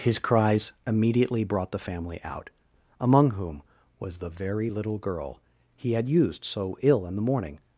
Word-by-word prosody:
His 115 -2 +5
cries 110 -2 +4
immediately 115 +1 +2
brought 100 -2 -3
the 100 - -4
family 85 -4 -9
out, - - -11 0.5
among 135 +3 +6
whom 85 -8 -8 0.4
was 95 -3 -7
the 90 -2 -9
very 100 +6 -4
little 105 -1 -4
girl 95 -8 -7 0.3
he 120 - -4
had 115 +1 -1
used 165 +4 +2
so 95 -3 -2
ill 135 -8 +4
in 90 +3 -8
the - - -3
morning. 115 - -2
105 Hz, 170 wpm, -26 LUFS, 95-115 Hz, 0.5 s, among